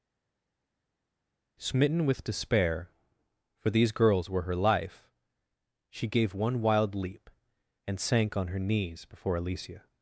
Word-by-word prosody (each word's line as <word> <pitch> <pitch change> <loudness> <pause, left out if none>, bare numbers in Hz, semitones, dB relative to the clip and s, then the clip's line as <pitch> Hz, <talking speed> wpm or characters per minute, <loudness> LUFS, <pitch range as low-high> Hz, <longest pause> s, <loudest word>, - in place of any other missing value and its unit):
Smitten 145 +5 +2
with 135 -1 +1
despair, 90 -6 0 0.7
for 110 - -1
these 115 +2 +4
girls 105 -5 +3
were 95 -1 -1
her 90 +1 -3
life, 95 0 0 0.8
she - - -5
gave 110 -2 +1
one 110 +4 -1
wild 110 -2 +3
leap 95 -1 -7 0.6
and 100 -1 -5
sank 110 +1 +1
on 95 -2 -1
her 95 +2 -4
knees 95 -4 -2
before 95 - -4
Alicia. 90 +2 -6
100 Hz, 125 wpm, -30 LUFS, 90-110 Hz, 0.8 s, these